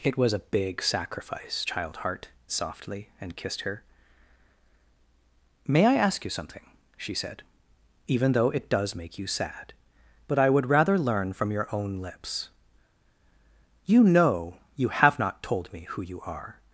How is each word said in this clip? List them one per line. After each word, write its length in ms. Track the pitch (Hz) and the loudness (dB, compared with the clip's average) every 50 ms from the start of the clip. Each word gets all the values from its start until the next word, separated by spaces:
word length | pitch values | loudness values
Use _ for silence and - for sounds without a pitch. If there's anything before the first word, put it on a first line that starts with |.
| - | 0
"It 140 | 143 127 | 0 2
was 160 | 131 127 117 107 | 2 2 2 2
a 60 | 95 | -2
big 420 | - _ - 104 98 95 92 - | -4 _ -2 -2 -2 -2 -6 -4
sacrifice, 800 | - - - 95 85 - - - - - - - - - - - | -4 -2 -2 -4 -6 -6 -10 -12 -10 -10 -12 -12 -10 -10 -10 -8
child 360 | - - - 92 85 80 - | -8 -6 -6 -6 -6 -8 -10
heart," 320 | - - 92 92 - - - _ _ _ _ | -6 -6 -6 -6 -6 -12 -20 _ _ _ _
softly, 600 | - - 87 80 - - - - 101 101 101 _ _ _ | -6 -6 -6 -6 -8 -12 -10 -10 -10 -10 -10 _ _ _
and 160 | 101 90 85 | -12 -12 -12
kissed 240 | - - - - - | -8 -8 -8 -8 -6
her. 240 | - 101 104 107 _ _ _ _ _ _ _ _ _ _ _ _ _ _ _ _ _ _ _ _ _ _ _ _ _ _ _ _ _ _ _ _ _ _ _ _ _ | -6 -6 -6 -6 _ _ _ _ _ _ _ _ _ _ _ _ _ _ _ _ _ _ _ _ _ _ _ _ _ _ _ _ _ _ _ _ _ _ _ _ _
"May 220 | - 135 156 196 | 2 4 6 6
I 80 | 240 269 | 6 6
ask 300 | - 214 196 - - - | 4 2 0 0 -4 -8
you 60 | 98 | -8
something," 460 | - - 80 - - - - _ _ _ _ _ _ | -8 -8 -10 -10 -16 -20 -20 _ _ _ _ _ _
she 180 | - - - 95 | -14 -10 -8 -6
said, 280 | - - - - - - _ _ _ _ _ _ _ _ _ _ _ _ - | -6 -8 -8 -12 -14 -20 _ _ _ _ _ _ _ _ _ _ _ _ -2
"even 240 | 135 117 127 135 | 0 2 2 4
though 180 | 123 123 113 120 | 4 4 2 2
it 180 | - 135 - - | 0 -2 -2 -2
does 280 | - 101 101 98 - | -2 -2 -2 -4 -6
make 200 | 87 82 85 - | -10 -12 -12 -10
you 120 | - 95 95 | -10 -8 -8
sad: 440 | - - 98 78 - - - - - _ _ _ _ _ _ - _ _ _ | -4 -6 -6 -6 -8 -16 -18 -20 -20 _ _ _ _ _ _ -20 _ _ _
but 140 | - 147 135 | -2 2 4
I 100 | 135 135 | 4 6
would 180 | 135 143 131 123 | 4 4 4 4
rather 300 | 143 147 160 175 196 190 | 4 4 4 4 2 2
learn 340 | 147 120 110 101 95 95 | 2 2 0 0 0 -2
from 200 | 95 - 107 104 | -2 -2 -2 -2
your 200 | 104 104 104 - | -2 -2 -4 -4
own 280 | - 104 104 101 98 92 | -4 -4 -4 -4 -6 -8
lips? 480 | 92 87 - _ - - - - - - _ _ _ _ _ _ _ _ _ _ _ _ _ _ _ _ _ _ _ _ _ _ _ _ _ _ _ | -8 -10 -12 _ -14 -10 -10 -10 -10 -12 _ _ _ _ _ _ _ _ _ _ _ _ _ _ _ _ _ _ _ _ _ _ _ _ _ _ _
You 180 | - 208 247 | 4 6 8
know 560 | 240 190 170 170 170 147 98 85 82 85 - - _ _ _ | 8 8 8 8 6 6 4 0 -4 -8 -12 -16 _ _ _
you 140 | - 127 110 | -2 -2 -2
have 320 | - - - 147 - - | 4 6 6 6 6 4
not 220 | 110 95 - _ | -4 -4 -4 _
told 300 | - - 120 95 85 - | -4 -4 -4 -4 -4 -8
me 100 | - 76 | -14 -14
who 200 | 85 - - - | -12 -10 -10 -8
you 180 | 95 87 92 90 | -8 -8 -10 -12
are. 360 | - 90 82 76 - - - - _ _ | -10 -10 -10 -10 -12 -14 -16 -20 _ _